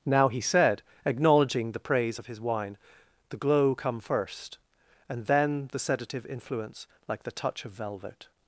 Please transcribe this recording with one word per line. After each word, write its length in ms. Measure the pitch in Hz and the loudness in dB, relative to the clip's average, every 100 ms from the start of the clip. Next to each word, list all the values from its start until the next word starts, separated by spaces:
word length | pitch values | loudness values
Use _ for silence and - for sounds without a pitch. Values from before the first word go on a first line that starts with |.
Now 220 | - 135 135 | 4 4 4
he 140 | 131 | 2
said, 400 | - 180 143 104 _ _ | 0 4 4 2 _ _
acknowledging 640 | - 127 160 147 139 127 113 | -4 2 6 6 4 0 -4
the 80 | 110 | -8
praise 400 | - 131 117 110 | 0 0 0 -4
of 100 | 110 | -12
his 120 | 110 | -8
wine: 380 | 113 110 101 101 _ - _ _ _ | -4 -4 -6 -12 _ -20 _ _ _
"The 60 | 117 | -4
glow 380 | 139 147 139 | 2 4 4
come 240 | 127 135 117 | 2 -4 -4
first, 580 | - 127 95 - - - _ _ _ _ _ | -2 -2 -2 -10 -16 -18 _ _ _ _ _
and 180 | 117 110 | -6 2
then 400 | 143 147 147 139 | 2 2 -2 -6
the 60 | 139 | -6
sedative 460 | - 135 - 131 | -2 -4 -4 -10
influence 640 | 120 127 - 120 107 - - _ - | -8 -12 -6 -6 -6 -14 -20 _ -8
like 160 | 110 | -8
the 80 | - | -6
touch 320 | - - - | -6 -6 -6
of 80 | 117 | -14
velvet." 560 | 98 104 101 98 110 - _ | -8 -8 -8 -12 -14 -20 _